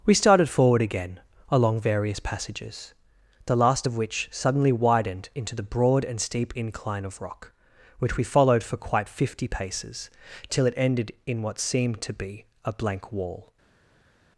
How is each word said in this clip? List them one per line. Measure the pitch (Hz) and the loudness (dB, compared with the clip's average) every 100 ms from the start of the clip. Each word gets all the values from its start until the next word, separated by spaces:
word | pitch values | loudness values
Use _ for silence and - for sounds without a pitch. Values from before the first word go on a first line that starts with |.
We | - | 4
started | 202 220 190 156 | 4 6 6 6
forward | - 127 117 | 4 6 6
again | 110 98 90 92 _ _ - | 2 -4 -8 -14 _ _ 0
along | 135 117 110 | 2 4 2
various | 110 104 104 101 | 0 0 -2 -4
passages, | - 104 - - 110 - - _ _ _ _ _ | -8 -10 -10 -10 -12 -14 -18 _ _ _ _ _
the | - | 0
last | 120 120 131 135 | 4 4 4 -2
of | 113 | -2
which | 110 - - | -4 -4 -8
suddenly | - 135 143 139 | -2 0 4 2
widened | 117 117 117 101 92 - 143 | 4 4 2 0 -8 -10 -10
into | 110 117 | -8 -8
the | |
broad | 104 120 123 135 127 | -6 2 4 4 0
and | 113 | -6
steep | - 120 117 127 | -4 -4 -4 -6
incline | 113 - - 101 | -8 -8 -6 -6
of | 98 - | -8 -10
rock, | 92 - - _ _ _ - - | -14 -14 -20 _ _ _ -20 -4
which | 117 - | -2 -2
we | |
followed | 113 147 135 120 | 2 4 6 4
for | - 110 | 2 -8
quite | - 107 104 | -2 -2 -2
fifty | - 139 - 123 | -4 -4 -2 -6
paces | - 95 - 107 107 - _ - - - | -6 -6 -8 -10 -14 -16 _ -20 -20 -4
till | - 127 | 2 2
it | 123 | 2
ended | 131 123 107 - - | 0 0 -4 -8 -8
in | 117 | -4
what | 110 - | -4 -6
seemed | - 131 123 107 | -4 0 0 -4
to | - | -8
be | 107 98 104 _ _ | -8 -10 -12 _ _
a | - | -8
blank | 107 107 95 - | -4 -4 -4 -8
wall. | 101 90 85 - _ _ _ _ _ _ _ _ | -8 -6 -10 -18 _ _ _ _ _ _ _ _